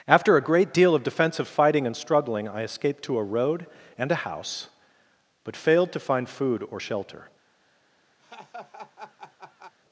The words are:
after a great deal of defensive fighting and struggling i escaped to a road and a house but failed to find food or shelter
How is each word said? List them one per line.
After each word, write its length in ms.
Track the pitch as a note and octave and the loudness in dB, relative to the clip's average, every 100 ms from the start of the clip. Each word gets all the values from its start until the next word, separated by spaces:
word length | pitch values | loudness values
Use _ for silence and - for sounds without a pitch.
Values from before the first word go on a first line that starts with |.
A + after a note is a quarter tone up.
| - | 6
after 280 | E3 G#3+ | 6 8
a 60 | D#3+ | 4
great 320 | C3 E3 F3+ | 6 2 2
deal 220 | E3+ F3+ | 4 4
of 80 | D#3 | 4
defensive 440 | B2 - E3 - B2+ | 0 0 0 0 -4
fighting 380 | - D3+ D3+ | 2 4 4
and 100 | B2+ | -2
struggling 520 | A2 - D3+ C3 A2 G#2+ | -6 0 0 0 -6 -6
i 160 | G#2 | -8
escaped 400 | A2+ - C#3+ C#3 | -8 -4 -4 -4
to 140 | - A#2+ | -6 -4
a 60 | |
road 440 | G2+ A2+ C3 E3+ F3 - - - | -2 -2 -2 -4 -10 -20 -20 -8
and 140 | C3+ | -4
a 120 | E3+ | -4
house 460 | - D#2 - - - _ _ _ _ _ _ _ | -6 -10 -10 -12 -14 _ _ _ _ _ _ _
but 120 | - | -16
failed 360 | - - E3 F3+ | -4 2 2 2
to 60 | D3 | -4
find 280 | - B2+ B2 | -2 -2 -4
food 380 | - C3+ A2+ G2 | -4 -2 -2 -6
or 100 | G#2 | -10
shelter 540 | - G#2+ F#2+ - - _ _ _ _ _ _ _ _ _ _ A#3 - A#3+ - G#3 G#3+ _ G3+ _ G3 _ F#3 _ F#3 _ _ | -6 -6 -8 -16 -20 _ _ _ _ _ _ _ _ _ _ -20 -18 -18 -18 -20 -20 _ -20 _ -20 _ -20 _ -20 _ _